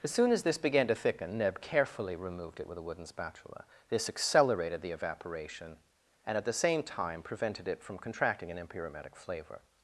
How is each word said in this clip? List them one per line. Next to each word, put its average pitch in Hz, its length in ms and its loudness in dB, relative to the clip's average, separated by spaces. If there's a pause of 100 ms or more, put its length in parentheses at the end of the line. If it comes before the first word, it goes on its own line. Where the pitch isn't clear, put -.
As - 80 0
soon 240 200 6
as 220 100 6
this 160 160 2
began 143 300 6
to - 80 4
thicken, 107 440 2
Neb 107 220 2
carefully 113 560 0
removed 87 460 -8
it - 60 -8
with 85 100 -8
a 85 40 -8
wooden 82 240 -8
spatula; - 600 -12 (240)
this 113 180 0
accelerated 90 720 4
the 85 120 -4
evaporation, 80 840 -6 (500)
and 107 120 0
at 104 80 -2
the 117 80 0
same 165 300 4
time 85 380 -4
prevented 104 460 -4
it 87 160 -2
from 98 140 -10
contracting 110 520 -2
an 87 80 -6
empyreumatic 80 580 -8
flavor. - 460 -8 (220)